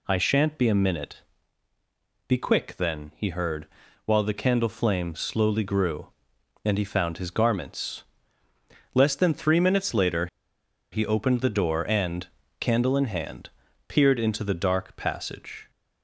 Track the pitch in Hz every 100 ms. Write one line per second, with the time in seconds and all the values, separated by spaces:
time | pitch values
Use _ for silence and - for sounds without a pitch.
0 | - 95 - 139 151 151 120 101 95 82
1 | 73 - _ _ _ _ _ _ _ _
2 | _ _ _ 127 - 202 - - 87 76
3 | 76 _ 101 82 85 78 78 _ - _
4 | - 107 104 101 131 123 113 - 113 92
5 | 87 82 - 110 107 107 98 98 90 76
6 | - _ _ _ _ _ 110 101 98 101
7 | 85 82 90 - 117 101 69 - - -
8 | - _ _ _ _ _ _ - _ 123
9 | 147 - 180 151 - 160 180 190 - 110
10 | 92 85 87 _ _ _ _ _ _ 107
11 | 104 107 127 123 127 104 85 80 82 107
12 | 90 87 - _ _ _ - 117 123 139
13 | 131 95 78 62 - _ _ _ _ -
14 | 139 123 110 104 101 87 95 92 - -
15 | 85 76 - - - - - _ _ _